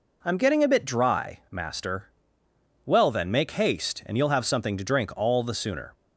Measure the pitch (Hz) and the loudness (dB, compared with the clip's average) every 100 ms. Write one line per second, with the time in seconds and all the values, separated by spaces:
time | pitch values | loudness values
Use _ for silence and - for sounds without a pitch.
0 | _ _ 175 180 262 302 294 180 139 120 | _ _ -4 2 2 4 4 2 2 2
1 | 127 90 - 90 _ 92 80 - 95 95 | 2 2 -2 -12 _ -8 -6 -6 -6 -6
2 | - _ _ _ _ _ _ _ - 202 | -8 _ _ _ _ _ _ _ 2 4
3 | 180 104 87 120 156 - 208 92 - - | 4 2 0 0 0 0 0 0 -6 -8
4 | - 107 147 139 117 127 107 98 95 139 | -4 0 2 0 0 -2 -2 -4 0 0
5 | 104 - 110 123 120 110 113 80 58 _ | -2 -2 0 0 -2 -6 -6 -6 -10 _
6 | _ | _